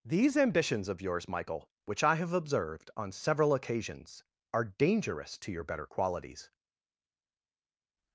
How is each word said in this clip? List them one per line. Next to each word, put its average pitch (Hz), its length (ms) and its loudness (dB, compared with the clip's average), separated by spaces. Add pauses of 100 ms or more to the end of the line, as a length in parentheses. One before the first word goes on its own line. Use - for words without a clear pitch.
These 220 320 2
ambitions 156 540 2
of 90 100 -4
yours, 87 300 -2
Michael, 87 400 -6 (160)
which - 180 -2
I 156 120 6
have 170 180 -2
observed 127 640 -2
on 101 140 -6
several 147 420 2
occasions, 110 720 -4 (280)
are 113 220 0
dangerous 139 640 2
to - 140 -8
your 82 120 -4
better 76 220 -6
qualities. 85 640 -4 (1700)